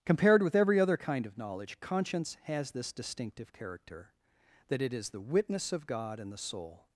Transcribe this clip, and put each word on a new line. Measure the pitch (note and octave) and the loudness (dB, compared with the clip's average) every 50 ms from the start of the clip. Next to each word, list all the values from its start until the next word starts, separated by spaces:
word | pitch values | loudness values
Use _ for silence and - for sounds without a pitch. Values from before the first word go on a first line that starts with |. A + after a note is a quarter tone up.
| _ | _
Compared | - E3+ - F3 G#3 G#3+ G#3 | 4 4 6 8 8 8 8
with | G3 E3 - | 6 6 6
every | G3+ G#3 G3 G3+ G3 | 6 6 6 6 6
other | F#3+ F#3 F3 | 6 4 2
kind | - - - C#3+ C3 A2 | 0 0 -2 -2 -2 -2
of | G#2+ G2 | -4 -6
knowledge, | A2 A2+ G#2 F#2+ F#2+ G2+ - - _ | -10 -8 -6 -6 -8 -8 -10 -12 _
conscience | - - F#3 F#3+ F#3+ - - E3+ D#3+ - - _ _ | -6 -2 -2 -2 0 0 -2 -2 -4 -4 -8 _ _
has | - D#3 D3 C#3 C3 | -6 -4 -4 -4 -4
this | - B2 A#2+ - | -6 -8 -8 -8
distinctive | - - A2+ - - - B2 G#2+ - - A2+ - - | -8 -10 -10 -8 -6 -6 -8 -8 -8 -12 -16 -14 -12
character, | - A2 F#2+ F2+ F2 _ - E2+ D#2+ F2+ _ _ _ _ _ _ _ _ _ _ _ _ | -12 -10 -10 -10 -12 _ -14 -14 -14 -14 _ _ _ _ _ _ _ _ _ _ _ _
that | _ C#3 B2+ | _ -2 -2
it | C3+ B2+ B2 | 0 -2 -2
is | A#2 G#2 - | -4 -6 -8
the | - G2+ | -10 -10
witness | G2 A#2+ D#3 G3 G#3 - G3 F#3 - - | -8 0 0 0 0 0 -4 -4 -2 -4
of | F#3 E3 - | -4 -6 -4
God | - B2 A2+ A2+ A2 A2 A2 | -6 -6 -4 -4 -6 -8 -8
and | G#2 G2 | -10 -10
the | G#2 G2 | -10 -10
soul. | - - - G2 E2+ E2 E2+ - _ _ _ | -10 -8 -8 -8 -10 -10 -14 -18 _ _ _